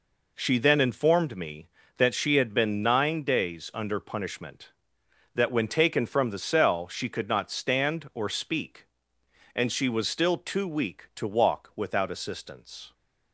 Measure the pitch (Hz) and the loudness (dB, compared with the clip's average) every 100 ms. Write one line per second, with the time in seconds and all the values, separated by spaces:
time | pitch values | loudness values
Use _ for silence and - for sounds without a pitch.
0 | _ _ _ - - 123 139 147 131 - | _ _ _ -8 0 4 4 4 2 2
1 | 151 175 156 95 80 76 - _ _ - | 4 4 2 -4 -8 -10 -18 _ _ 2
2 | 127 120 147 143 120 107 110 104 110 127 | 2 2 2 2 2 2 2 2 2 2
3 | 147 160 139 127 90 82 - 113 107 101 | 2 -2 0 0 0 -6 -10 -8 -4 -4
4 | - 107 92 - 78 - - _ _ _ | -4 -6 -6 -8 -14 -16 -20 _ _ _
5 | _ _ _ 120 117 120 110 - 165 143 | _ _ _ 0 2 2 0 2 2 2
6 | 117 147 123 98 - 160 127 87 90 - | 0 0 0 -2 -2 2 4 2 -4 -8
7 | 123 - 101 107 95 - - 131 143 160 | -6 -6 -2 -2 -2 -6 -2 0 0 -4
8 | 151 120 104 - - 160 82 - _ _ | -8 -6 -4 -4 -4 -6 -6 -16 _ _
9 | _ _ _ _ - - 123 - 131 113 | _ _ _ _ -10 -2 -2 0 0 0
10 | 107 - 175 175 - 196 196 151 107 - | -2 0 0 0 -2 -4 -2 -2 -4 -6
11 | - - 110 107 104 76 - - 98 104 | -20 -8 -2 4 4 2 -8 -6 -2 0
12 | 95 85 - 90 - 64 - - - _ | -2 -4 -8 -8 -12 -18 -18 -18 -20 _
13 | _ _ _ | _ _ _